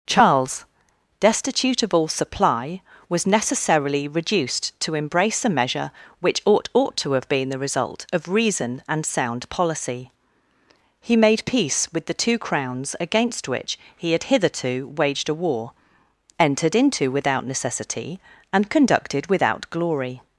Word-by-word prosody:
Charles, 130 -1 +4 0.5
destitute 250 +4 +2
of 205 -5 -3
all 165 -2 +4
supply, 160 +1 -1 0.3
was 175 +1 -1
necessarily 160 - +2
reduced 165 - -1
to 160 - -2
embrace 175 - 0
a - - +3
measure 120 - -1 0.3
which - - +1
ought 210 - +4
ought 265 +3 +2
to 140 - -1
have 130 -1 -1
been 135 -2 0
the 135 -1 -5
result 135 -3 -3
of 175 -2 -3
reason 185 - 0
and 155 0 -2
sound 120 -3 -2
policy: 135 -8 -3 0.9
he 235 -1 +2
made 220 0 +5
peace 215 - +1
with 165 -1 -5
the 170 - -5
two 235 0 +2
crowns 130 - -4
against 220 +7 0
which - - -4 0.2
he 170 -5 -4
had 165 - +1
hitherto 135 - 0
waged 145 -2 0
a 155 - 0
war, 150 -9 -4 0.7
entered 160 +1 +3
into 225 - +3
without 140 -2 0
necessity, 125 - -5 0.3
and 200 +1 +2
conducted 250 - +2
without 190 -2 +1
glory. 140 -7 -3
160 Hz, 140 wpm, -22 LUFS, 135-200 Hz, 0.9 s, made